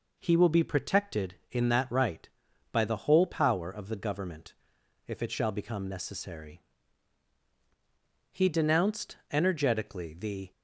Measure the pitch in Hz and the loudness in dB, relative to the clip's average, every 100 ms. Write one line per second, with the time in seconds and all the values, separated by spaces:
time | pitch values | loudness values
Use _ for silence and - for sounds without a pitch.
0 | _ _ - 170 175 165 156 143 - 196 | _ _ 2 6 6 4 2 -2 2 0
1 | - 107 92 - _ 123 123 120 131 123 | 0 -4 -4 -8 _ 0 2 2 2 0
2 | 117 80 - _ _ _ _ 117 110 107 | 0 -2 -16 _ _ _ _ 0 0 -2
3 | - 156 180 - 143 101 85 98 98 107 | 4 4 4 2 2 2 -4 -8 -8 -4
4 | 107 95 92 78 - _ _ _ _ _ | -4 -4 -6 -8 -16 _ _ _ _ _
5 | - 110 113 - 113 101 - 107 98 95 | -10 -6 -6 -2 -2 -2 -4 -6 -4 -6
6 | - 98 - 80 78 78 _ _ _ _ | -8 -10 -10 -10 -12 -16 _ _ _ _
7 | _ _ _ _ _ _ _ _ _ _ | _ _ _ _ _ _ _ _ _ _
8 | _ _ _ - 185 160 156 160 196 - | _ _ _ 0 2 2 2 2 2 -2
9 | - - _ 143 180 156 127 110 104 92 | -12 -16 _ 0 0 2 0 0 -4 -8
10 | 82 85 104 98 95 _ | -8 -6 -6 -4 -8 _